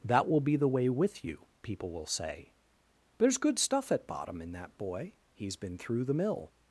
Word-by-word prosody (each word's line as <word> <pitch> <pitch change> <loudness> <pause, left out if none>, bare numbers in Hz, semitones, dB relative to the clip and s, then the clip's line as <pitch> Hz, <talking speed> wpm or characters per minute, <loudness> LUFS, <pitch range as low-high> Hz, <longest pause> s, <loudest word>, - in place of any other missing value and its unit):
That 125 +1 +5
will 155 -2 +5
be 145 +1 +3
the 145 -1 +4
way 130 -1 +3
with 180 +11 +1
you; - - -9 0.2
people - - -7
will - - -9
say - - -4 0.7
there's 250 +3 +6
good 300 -2 +2
stuff 270 0 +3
at - - +1
bottom 85 - -7
in 85 +1 -11
that 90 0 -12
boy; 105 - -7 0.2
he's 100 -3 -7
been 95 -3 -9
through 120 +6 -2
the 140 +2 +1
mill." 195 +7 -1
135 Hz, 205 wpm, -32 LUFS, -, 0.7 s, there's